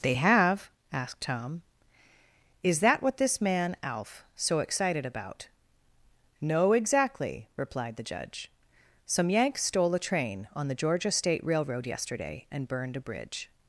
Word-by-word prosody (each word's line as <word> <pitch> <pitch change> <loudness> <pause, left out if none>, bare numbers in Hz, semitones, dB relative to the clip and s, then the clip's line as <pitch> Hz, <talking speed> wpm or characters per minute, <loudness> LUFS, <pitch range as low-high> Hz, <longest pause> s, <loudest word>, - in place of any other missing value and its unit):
"They 125 0 +2
have?" 190 - +5 0.2
asked 125 -2 -6
Tom. 130 +6 -5 1.0
"Is 175 -4 +3
that 235 +6 +6
what 265 0 +1
this 265 -4 +2
man 180 -2 +1
Alf - - -8
so - - +2
excited 175 -8 0
about!" 110 -7 -10 0.9
"No 160 +6 +4
exactly," 220 - +2
replied 125 -4 -6
the 115 - -9
Judge. 115 - -9 0.6
"Some 180 0 +2
Yanks 250 +7 +3
stole 180 -3 +3
a 180 - +1
train 115 - -2
on 145 -1 -4
the 135 - -2
Georgia 170 +9 0
State 170 -4 +2
Railroad 145 -6 -1
yesterday 120 - -6
and 135 -3 -6
burned 130 0 -5
a - - -5
bridge." - - -9
160 Hz, 145 wpm, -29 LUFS, 130-190 Hz, 1.0 s, that